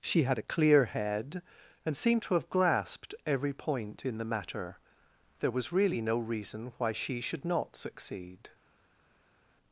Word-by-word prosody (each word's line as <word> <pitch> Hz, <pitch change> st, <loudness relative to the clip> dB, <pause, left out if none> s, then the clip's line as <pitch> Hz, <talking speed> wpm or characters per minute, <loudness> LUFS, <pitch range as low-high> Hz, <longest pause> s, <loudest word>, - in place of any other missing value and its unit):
She 165 Hz, -, +4 dB
had 130 Hz, -1 st, +2 dB
a 110 Hz, -, -3 dB
clear 150 Hz, -4 st, +6 dB
head, 110 Hz, -, -3 dB, 0.4 s
and 160 Hz, -2 st, 0 dB
seemed 235 Hz, -, +4 dB
to -, -, -1 dB
have 170 Hz, -, 0 dB
grasped 185 Hz, -, +2 dB
every 140 Hz, +1 st, +1 dB
point 130 Hz, -6 st, -4 dB
in 125 Hz, -4 st, -2 dB
the 115 Hz, -, -4 dB
matter. 110 Hz, -6 st, -5 dB, 0.6 s
There -, -, +1 dB
was 125 Hz, +6 st, -2 dB
really 185 Hz, -, +3 dB
no 110 Hz, +1 st, +1 dB
reason 115 Hz, 0 st, -4 dB
why 115 Hz, -3 st, +1 dB
she 120 Hz, +3 st, -3 dB
should 135 Hz, -, -4 dB
not 175 Hz, -1 st, -1 dB
succeed. 90 Hz, -1 st, -8 dB
125 Hz, 155 wpm, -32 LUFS, 110-160 Hz, 0.6 s, clear